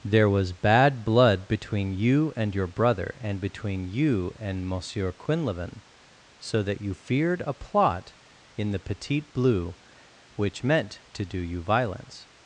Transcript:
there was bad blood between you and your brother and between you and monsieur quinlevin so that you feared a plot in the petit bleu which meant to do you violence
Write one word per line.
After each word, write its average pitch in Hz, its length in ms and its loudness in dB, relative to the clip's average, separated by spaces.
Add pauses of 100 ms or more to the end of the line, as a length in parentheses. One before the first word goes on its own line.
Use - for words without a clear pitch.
there 107 260 6
was 98 220 2
bad 117 540 4
blood 107 420 6
between 101 460 -2
you 131 420 2
and 107 200 -2
your 98 100 0
brother 92 560 0
and 101 180 -4
between 95 480 -6
you 104 520 0
and 95 280 -4
monsieur 92 440 -4
quinlevin 110 680 -6 (580)
so - 240 -2
that 98 180 -4
you 101 140 -4
feared 165 500 -2
a 143 80 -4
plot 131 600 0 (440)
in 104 140 -2
the 98 80 -2
petit - 480 -4
bleu 101 480 0 (600)
which - 280 -2
meant 127 380 -2 (120)
to 107 100 -6
do 92 140 -6
you 87 240 -4
violence 107 640 -2 (200)